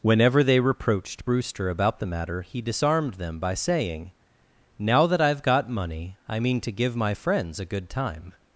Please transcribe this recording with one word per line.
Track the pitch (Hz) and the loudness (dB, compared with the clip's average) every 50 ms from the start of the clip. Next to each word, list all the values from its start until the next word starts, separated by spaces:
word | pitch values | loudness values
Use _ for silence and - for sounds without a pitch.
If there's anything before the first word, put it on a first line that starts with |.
| - | 4
Whenever | 110 113 110 117 123 127 143 143 | 4 6 6 6 6 6 4 4
they | 131 131 127 | 6 4 4
reproached | 123 131 131 _ - - 107 95 - - - - - | 4 2 0 _ 0 0 0 0 -2 -8 -14 -8 -2
Brewster | 123 123 127 120 - - - 98 92 | 0 0 0 -2 -4 -6 -4 -4 -2
about | 87 85 98 110 - - | 0 0 0 0 0 -2
the | - | -6
matter | 92 85 85 85 85 87 90 | -4 -4 -4 -4 -4 -6 -6
he | 90 - - 123 | -8 -6 -8 -6
disarmed | 110 117 113 - 147 147 156 160 156 135 98 | -6 -4 -2 0 0 2 2 0 0 -4 -6
them | 92 90 82 80 80 | -6 -8 -8 -6 -4
by | 92 92 92 | -4 -4 -2
saying, | - - - 175 165 117 87 80 78 82 92 _ _ _ _ _ _ _ _ _ _ _ _ _ - | -2 -2 0 0 0 0 -2 -4 -6 -10 -14 _ _ _ _ _ _ _ _ _ _ _ _ _ -4
"Now | 104 107 120 135 165 | 0 2 4 4 4
that | 170 180 165 | 4 4 2
I've | 156 147 147 143 | 2 2 0 0
got | - 131 127 143 - 117 | 2 2 2 2 2 -2
money | 123 104 90 82 80 80 82 90 98 _ _ - | -4 -4 -4 -4 -4 -6 -8 -10 -12 _ _ -6
I | 110 110 | -4 -2
mean | 117 127 127 120 | 0 0 0 0
to | - 120 | -2 -4
give | 101 104 120 127 117 | -2 -2 -2 -2 0
my | 120 113 104 101 | 0 0 0 -2
friends | - - 170 196 180 95 82 78 101 | -2 0 0 0 0 0 -4 -6 -8
a | 98 | -6
good | 87 101 98 90 87 | -4 -4 -6 -6 -4
time. | - 127 135 113 80 - 87 92 - _ _ _ _ | -6 -4 -4 -4 -6 -8 -14 -16 -18 _ _ _ _